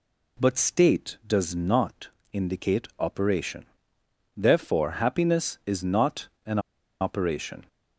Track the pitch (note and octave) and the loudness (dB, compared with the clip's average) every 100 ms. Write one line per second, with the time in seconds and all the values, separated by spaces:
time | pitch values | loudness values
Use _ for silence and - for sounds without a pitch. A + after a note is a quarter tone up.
0 | _ _ _ - B2+ - - - F3 F#2 | _ _ _ 0 0 2 -2 4 4 4
1 | - - G#2 G#2 E2+ F2 F2 B2 F#2 _ | -2 -16 -2 0 0 -4 2 2 0 _
2 | - _ _ G2+ F2+ F#2 - G#2 - - | -20 _ _ -6 -4 -2 0 -2 -4 -6
3 | D#2+ - G2+ F#2 - C#2+ - _ _ _ | -6 -2 0 0 -4 -12 -18 _ _ _
4 | _ _ _ - G#2 E3 - E2 D2+ F2+ | _ _ _ 0 4 4 2 -2 -2 -2
5 | A#2+ - E3+ E3+ - - - F#2+ F#2 G2+ | -2 0 0 0 -2 -8 -6 -4 0 0
6 | C#3 - - _ - G#2+ - _ _ _ | 0 -2 -16 _ -4 -4 -4 _ _ _
7 | F#2+ - F2 D2+ - - - _ _ | -4 -2 -2 -2 -8 -14 -18 _ _